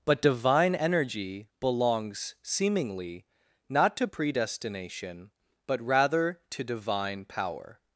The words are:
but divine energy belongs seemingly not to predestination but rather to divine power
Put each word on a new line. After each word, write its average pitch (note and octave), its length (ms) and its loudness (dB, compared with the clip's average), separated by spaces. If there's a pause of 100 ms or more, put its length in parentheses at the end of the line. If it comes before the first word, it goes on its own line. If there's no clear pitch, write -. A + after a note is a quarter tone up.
but D3 180 2
divine C#3+ 540 4
energy A2+ 760 -2 (120)
belongs A#2+ 800 0
seemingly G2+ 840 -2 (440)
not D3+ 280 4
to B3+ 100 0
predestination G#2 1300 -4 (340)
but B2+ 160 -2
rather C#3+ 600 2 (100)
to - 120 -8
divine G2+ 640 -4
power - 560 -8 (160)